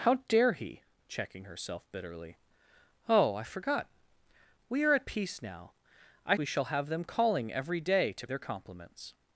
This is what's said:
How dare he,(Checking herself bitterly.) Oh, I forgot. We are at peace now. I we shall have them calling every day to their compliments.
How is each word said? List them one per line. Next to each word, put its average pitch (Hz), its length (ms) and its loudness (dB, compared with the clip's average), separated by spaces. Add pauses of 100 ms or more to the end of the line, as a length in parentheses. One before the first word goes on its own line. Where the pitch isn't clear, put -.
How 254 140 6 (120)
dare 226 260 6
he,(Checking - 880 -10
herself 87 480 -10
bitterly.) 85 480 -10 (680)
Oh, 160 280 6
I 104 80 -4
forgot. 254 440 -4 (840)
We 285 160 0
are 302 80 6
at 262 120 2
peace - 360 -4
now. 90 320 -12 (520)
I 196 120 4
we 151 120 0
shall 147 260 -2
have 143 140 0
them 160 180 -4
calling 185 480 2
every 160 260 -2
day 160 340 2
to - 140 -10
their 135 140 -4
compliments. - 760 -10 (220)